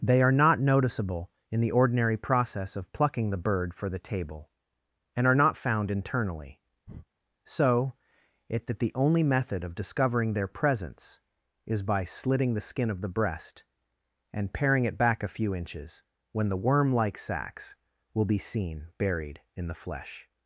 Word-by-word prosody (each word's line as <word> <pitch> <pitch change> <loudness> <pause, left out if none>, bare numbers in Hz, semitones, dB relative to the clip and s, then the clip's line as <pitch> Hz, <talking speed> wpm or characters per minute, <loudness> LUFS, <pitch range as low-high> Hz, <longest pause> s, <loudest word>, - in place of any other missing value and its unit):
They 125 0 +5
are 130 +1 +7
not 150 +5 +7
noticeable 115 -10 +2 0.2
in 115 +1 +1
the 115 -1 +1
ordinary 120 -2 +4
process 120 -7 0
of 95 -3 -8
plucking 125 -7 0
the 100 - -2
bird 90 -1 -1
for 100 +2 -5
the 95 0 -6
table, 75 -6 -7 0.7
and 125 +1 +3
are 130 - +7
not 145 +1 +5
found 105 -5 -1
internally, 95 - -4 0.8
so 125 +1 +2 0.6
[It] 115 0 -3
that 120 -4 -4
the 115 - 0
only 155 +5 +4
method 130 - +1
of 85 -1 -8
discovering 115 +1 0
their 100 -2 -1
presence 110 - -2 0.5
is 110 -3 -2
by 100 -2 0
slitting 130 +6 +1
the 105 - -2
skin 120 0 -1
of 95 -3 -5
the 105 - -3
breast 95 -4 -3 0.7
and 100 -2 -4
paring 135 -3 +3
it 115 - -3
back 115 -2 +3
a 105 - -2
few 105 0 -3
inches 85 -2 -9 0.3
when 110 -2 -1
the 95 - -1
worm 135 +5 +3
like 110 -5 +1
sacs - - -5 0.4
will 110 -1 +1
be 105 +1 +1
seen 85 -8 -3
buried 85 -7 -3
in 90 -2 -6
the 85 - -6
flesh. - - -11
110 Hz, 165 wpm, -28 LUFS, 95-125 Hz, 0.8 s, are